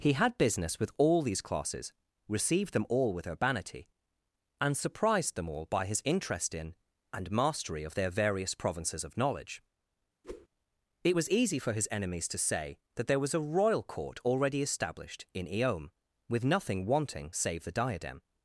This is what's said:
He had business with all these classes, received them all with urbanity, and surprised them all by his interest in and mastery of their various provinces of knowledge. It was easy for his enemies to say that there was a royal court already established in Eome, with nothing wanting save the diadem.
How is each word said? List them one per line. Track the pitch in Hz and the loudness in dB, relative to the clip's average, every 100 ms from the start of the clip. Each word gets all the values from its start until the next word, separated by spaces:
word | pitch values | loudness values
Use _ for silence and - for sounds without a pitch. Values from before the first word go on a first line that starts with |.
He | 147 | 4
had | 135 240 - | 4 2 4
business | 127 - 82 - | 2 4 -2 -2
with | 107 - | -4 4
all | 151 170 | 6 6
these | 131 95 | 2 -2
classes, | - 80 71 - - _ _ _ - | -2 -2 -2 -6 -10 _ _ _ -4
received | 104 - 175 202 | 0 2 2 2
them | 117 107 | 0 2
all | 123 127 | 2 2
with | 87 87 | 0 -4
urbanity, | 80 127 120 - 64 - _ _ _ _ _ _ _ | 0 0 0 -4 -12 -16 _ _ _ _ _ _ _
and | 143 | 0
surprised | 139 160 - 220 208 - | 0 -2 0 2 4 2
them | - 82 | -4 -4
all | 76 80 | -6 -2
by | 98 | -2
his | 95 107 | 0 -2
interest | - 180 - 90 - | 2 0 0 -4 -4
in | 82 80 - _ _ _ | -4 -8 -12 _ _ _
and | 98 90 | -8 -2
mastery | 107 143 151 - 80 | 2 2 0 -6 -6
of | 76 | -4
their | - 92 | -2 0
various | 90 107 95 92 | 2 2 2 -4
provinces | - 104 85 82 80 | -2 -4 -2 -4 -4
of | 80 | -6
knowledge. | - 135 90 - - _ _ _ _ _ _ - - - _ _ _ _ _ | -2 0 -2 -8 -16 _ _ _ _ _ _ -16 -16 -16 _ _ _ _ _
It | 170 | 2
was | 175 160 | 2 2
easy | 202 247 143 | 2 2 0
for | - | -2
his | 110 107 | -2 -2
enemies | 107 95 87 - | -2 -2 -4 -4
to | - | -2
say | - 87 76 71 _ | 0 -2 -4 -10 _
that | - 120 | -6 2
there | 139 | 2
was | 139 | 2
a | 165 | 0
royal | 151 165 220 170 | 0 2 4 2
court | - - 69 - | -2 -6 -6 -2
already | 123 131 139 139 | 0 2 2 0
established | 143 - 90 78 71 - - | -2 -2 -4 -6 -14 -14 -10
in | 92 85 | -8 -4
Eome, | 101 127 90 73 _ _ _ - | 0 0 0 -6 _ _ _ -2
with | 117 | 0
nothing | 127 190 - 95 95 | 2 2 0 -2 0
wanting | 143 143 - 76 | 0 0 -8 -8
save | - - 85 | -2 -2 -2
the | - | -4
diadem. | 95 123 90 69 64 _ _ | -2 -2 -2 -8 -12 _ _